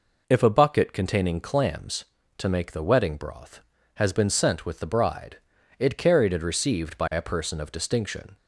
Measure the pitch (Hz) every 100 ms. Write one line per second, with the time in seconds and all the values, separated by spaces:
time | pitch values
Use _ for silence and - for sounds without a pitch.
0 | _ _ _ 127 117 104 147 - - -
1 | 92 104 90 82 - 139 120 76 - -
2 | - _ _ - 98 90 85 87 80 127
3 | 92 73 73 - - - _ _ _ -
4 | 104 92 101 - 151 85 - 82 82 113
5 | 98 - - - _ _ _ _ 131 -
6 | 170 170 104 87 85 - 143 95 82 -
7 | 82 82 - 87 - 80 76 82 - 120
8 | 101 - - -